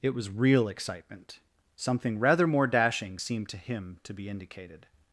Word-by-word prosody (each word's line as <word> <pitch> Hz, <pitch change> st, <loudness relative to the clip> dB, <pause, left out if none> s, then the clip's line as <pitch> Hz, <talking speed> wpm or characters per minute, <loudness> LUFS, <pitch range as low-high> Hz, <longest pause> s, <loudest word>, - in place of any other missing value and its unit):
It 135 Hz, 0 st, -1 dB
was 115 Hz, -5 st, -6 dB
real 125 Hz, +3 st, +4 dB
excitement. 100 Hz, -, -11 dB, 0.4 s
Something 125 Hz, -3 st, -3 dB
rather 160 Hz, +8 st, +5 dB
more 140 Hz, -3 st, +3 dB
dashing 115 Hz, -5 st, +1 dB
seemed 105 Hz, +2 st, -6 dB
to 105 Hz, -, -9 dB
him 95 Hz, -4 st, -9 dB
to -, -, -12 dB
be 100 Hz, 0 st, -12 dB
indicated. 95 Hz, -4 st, -14 dB
110 Hz, 165 wpm, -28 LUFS, 100-125 Hz, 0.4 s, rather